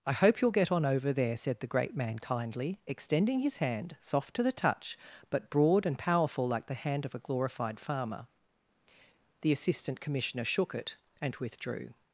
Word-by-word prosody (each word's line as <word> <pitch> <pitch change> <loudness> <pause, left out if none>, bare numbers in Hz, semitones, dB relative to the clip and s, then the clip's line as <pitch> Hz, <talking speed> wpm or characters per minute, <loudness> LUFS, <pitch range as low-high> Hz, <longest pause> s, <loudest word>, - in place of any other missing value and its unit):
"I 135 - +1
hope 195 - +6
you'll 245 -1 +6
get 195 -6 +3
on 170 -4 +3
over 135 +1 +2
there," 125 -4 +1
said 130 +1 -3
the 130 - -6
great 125 +1 0
man 115 -4 -3
kindly, 125 - -4
extending 165 - +1
his 280 +1 0
hand, 130 - -2
soft 140 -1 -2
to 240 - +2
the 260 +1 +3
touch, - - 0 0.3
but - - -2
broad 165 +7 +6
and 145 -7 0
powerful 160 -7 +2
like 115 -2 -2
the 135 - -4
hand 140 +4 -2
of 135 - -7
a 125 - -7
glorified 125 -4 -3
farmer. 130 -4 -5 1.1
The 155 - +4
Assistant 140 -2 0
Commissioner 130 -4 -2
shook 185 - +1
it, - - -5 0.2
and - - -3
withdrew. - - -7
140 Hz, 185 wpm, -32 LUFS, 125-170 Hz, 1.1 s, hope